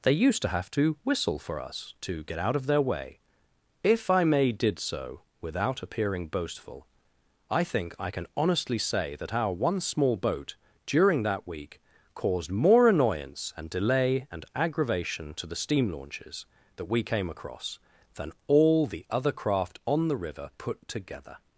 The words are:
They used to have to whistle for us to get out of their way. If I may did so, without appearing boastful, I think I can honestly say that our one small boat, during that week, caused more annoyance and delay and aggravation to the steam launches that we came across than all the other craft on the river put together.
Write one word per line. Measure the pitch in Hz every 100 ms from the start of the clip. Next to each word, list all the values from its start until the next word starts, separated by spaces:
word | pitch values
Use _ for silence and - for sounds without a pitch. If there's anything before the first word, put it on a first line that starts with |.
They | -
used | 156 262 -
to | 95
have | 98 -
to | - 156 151
whistle | 262 277 - 76
for | - 76
us | 65 - - -
to | - 82
get | 76 82
out | 95
of | 139
their | 131 147
way. | 135 78 65 - _ _ _ _ _ _
If | 196 220 -
I | 185
may | 165 147 135
did | 107 110 98
so, | - 73 64 65 _ _
without | 82 85 110 -
appearing | - - 104 92 82
boastful, | 95 82 - - 69 - _ _ _ _ _ _
I | 135
think | 175 110 85 -
I | 98
can | 92 87 -
honestly | 165 175 - 117
say | - 104 76 73
that | 85
our | 113 110
one | 90 135 196
small | - - 135
boat, | 107 110 78 69 - _ _ -
during | 143 196 156
that | 107 98 -
week, | 80 73 - _ _ _
caused | - 107 90 82
more | 98 165 233 240
annoyance | 180 120 80 69 65 - -
and | 80
delay | 90 104 131 127 131 131
and | 85 -
aggravation | 123 165 156 131 92 85 - 76
to | - 80
the |
steam | 85 - 147 113
launches | 76 69 - - - - _ _ -
that | 85
we | 117
came | 104 110 90
across | 78 78 62 - - _ _ _
than | - 76 - -
all | 147 160 160 139
the | 82 -
other | 127 139
craft | - 107 98 90 -
on | - 151 165
the | 131
river | 82 73 71 -
put | - - -
together. | 113 92 71 - - _